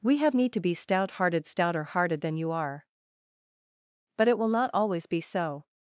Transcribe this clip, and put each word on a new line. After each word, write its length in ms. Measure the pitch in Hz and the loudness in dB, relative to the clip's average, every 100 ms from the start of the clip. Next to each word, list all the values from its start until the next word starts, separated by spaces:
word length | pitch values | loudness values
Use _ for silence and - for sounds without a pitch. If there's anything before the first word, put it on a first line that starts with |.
We 140 | 226 285 | 2 4
have 160 | 302 | 4
need 180 | 247 254 | 4 2
to 60 | 214 | 2
be 140 | 175 | -2
stout 380 | 170 - 190 190 | -2 0 0 0
hearted 340 | - 180 170 | 0 2 2
stouter 380 | - - 170 165 | -2 0 0 0
hearted 380 | 151 180 175 156 | -2 0 0 0
than 160 | 160 160 | -2 -2
you 140 | 160 | -2
are. 340 | 165 147 143 _ _ _ _ _ _ _ _ _ _ _ _ _ - | -2 -4 -6 _ _ _ _ _ _ _ _ _ _ _ _ _ 0
But 100 | 220 | 2
it 100 | 220 | 4
will 120 | 220 | 2
not 220 | 226 254 | 0 0
always 340 | 196 214 170 - | 0 0 -2 -2
be 140 | 170 | -6
so. 440 | - 185 165 143 _ _ | -4 -4 -4 -6 _ _